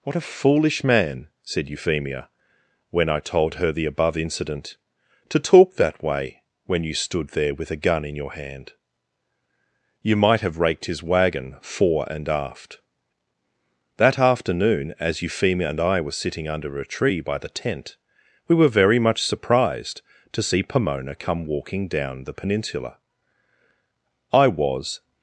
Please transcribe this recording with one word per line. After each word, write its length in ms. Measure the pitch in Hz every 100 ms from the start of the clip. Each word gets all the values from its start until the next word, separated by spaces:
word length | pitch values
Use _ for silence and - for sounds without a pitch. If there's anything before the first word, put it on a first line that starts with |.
"What 120 | -
a 120 | 165 -
foolish 560 | - 139 147 156 -
man!" 460 | 135 117 80 64 73 _
said 260 | - 92 71
Euphemia, 580 | 73 85 76 69 65 - _ _ _ _ _ _
when 180 | 85 80
I 120 | 76
told 360 | - 85 78
her 160 | 78 85
the 140 | 78
above 320 | 78 73 82 80
incident, 600 | 80 - 78 73 - - _ _ _ _ _
"to 80 | 151
talk 380 | - 185 185
that 260 | - 82 -
way 400 | 76 71 67 - _ _
when 180 | - 90
you 120 | 80
stood 340 | 76 - 90 73
there 240 | - 73
with 160 | 71 82
a 60 |
gun 280 | 80 90 80
in 120 | 73
your 180 | 73 69
hand. 400 | - 71 67 65 _ _ _ _ _ _ _ _ _ _ _ _ _
You 140 | 113
might 260 | 104 104 113
have 160 | 95 80
raked 280 | 82 78
his 180 | - 82
wagon, 540 | 82 90 92 71 65 67
fore 500 | - - 92 78 -
and 160 | 78 76
aft." 520 | 76 67 - - - _ _ _ _ _ _ _ _ _ _ _ -
That 200 | 120 135
afternoon, 760 | 127 123 - 87 107 87 73 -
as 220 | 82 78
Euphemia 500 | 85 - 95 90 80
and 120 | 78
I 200 | 85 95
were 220 | 73 -
sitting 240 | 92 82 78
under 320 | 78 73 69
a 80 | 69
tree 340 | - 135 87
by 160 | 73 71
the 120 | -
tent, 480 | - 123 76 - _ _ _ _ _ -
we 80 |
were 140 | 165 156
very 320 | 107 98 120
much 200 | 113 110
surprised 800 | - - - 120 110 64 - - _ _ _
to 120 | -
see 200 | 104 92
Pomona 540 | 95 131 90 69 67 71
come 280 | - 85
walking 440 | 78 73 - 95 95
down 340 | 78 67 65
the 120 | 67
peninsula. 640 | 73 95 104 - 71 62 - _ _ _ _ _ _ _ _ _ _ _ _ _
I 140 | 135 139
was 540 | 78 71 67 - - _ _